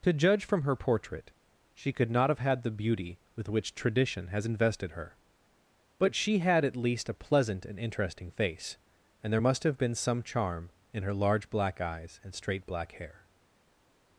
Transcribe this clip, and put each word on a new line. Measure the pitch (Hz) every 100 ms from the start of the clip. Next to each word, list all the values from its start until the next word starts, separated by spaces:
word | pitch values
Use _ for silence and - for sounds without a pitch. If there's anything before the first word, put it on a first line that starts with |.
To | 180
judge | 151 170 208
from | - 190
her | 139
portrait | 131 - 113 - 73 - _ _ _ _
she | - 143
could | - 117
not | 120 135
have | 147
had | 131 127
the | 117
beauty | 104 110 107 87 98 _
with | - 104
which | 110 -
tradition | - 120 113 131 - 90
has | 104 113
invested | 107 113 - 92
her, | 85 80 - _ _ _ _ _ _ _ _
but | 190
she | - - 208
had | 175 170
at | 139
least | 127 120 120 -
a |
pleasant | 104 - 143 113 95
and | - 98
interesting | 113 - 95 - 92
face, | - 101 80 - - _ _ _ _
and | 107
there | 107
must | 123 131
have | 160 135
been | 123 117
some | - 120
charm | - 123 98 85 87 _ _
in | 110
her | 95
large | 101 101 107 -
black | 107 98 -
eyes | 85 80 82 -
and | 98
straight | - - 98 95
black | 87 85
hair. | - 85 - _ _ _ _ _ _ _ _ _